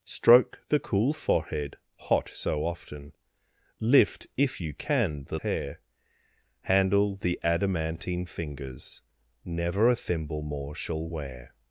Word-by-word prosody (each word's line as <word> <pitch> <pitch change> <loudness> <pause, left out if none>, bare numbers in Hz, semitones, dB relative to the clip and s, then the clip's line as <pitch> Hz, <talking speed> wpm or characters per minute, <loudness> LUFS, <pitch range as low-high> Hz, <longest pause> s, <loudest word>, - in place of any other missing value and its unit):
Stroke 120 +2 +5
the 150 - +4
cool 115 +6 +1
forehead, 75 - -1 0.2
hot - - 0
so 75 0 -1
often, 75 -4 -7 0.7
Lift, 120 +6 +4
if 135 -7 +1
you 80 -3 -4
can, 70 +1 -1
the - - -4
hair; - - -3 0.8
Handle 95 +1 +3
the 90 -2 -1
adamantine 85 0 -1
fingers 70 -6 -8 0.4
Never 85 +6 +1
a 125 - +5
thimble 80 -5 -3
more 75 -1 -5
shall 80 0 -3
wear. 65 -6 -8
85 Hz, 120 wpm, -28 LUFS, 75-100 Hz, 0.8 s, Stroke